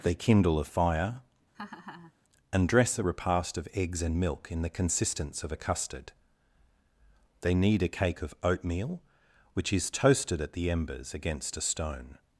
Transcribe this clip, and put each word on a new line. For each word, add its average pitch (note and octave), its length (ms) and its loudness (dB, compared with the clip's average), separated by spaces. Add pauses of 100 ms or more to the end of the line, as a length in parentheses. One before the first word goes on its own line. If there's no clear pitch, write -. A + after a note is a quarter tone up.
They F2 120 2
kindle F2+ 440 6
a D2 40 0
fire, F2 580 0 (1300)
and F#2 160 4
dress A#2+ 300 4
a G#2 60 -2
repast F2+ 540 0
of E2 160 -6
eggs F2 300 -4
and E2 180 0
milk E2+ 320 -2
in E2 80 -4
the E2 160 -4
consistence - 680 -2
of D2+ 100 -6
a D#2 40 -4
custard. - 560 -6 (1300)
They F2+ 140 2
knead F#2+ 280 4
a F2 60 2
cake F2 340 -2
of D#2 200 -8
oatmeal, F2+ 600 -2 (520)
which - 180 -2
is F#2+ 180 0
toasted C3 520 2
at D2+ 100 -6
the F2 180 -2
embers C#2+ 440 -4
against D#2 420 -6
a - 60 -8
stone. C2+ 560 -6 (220)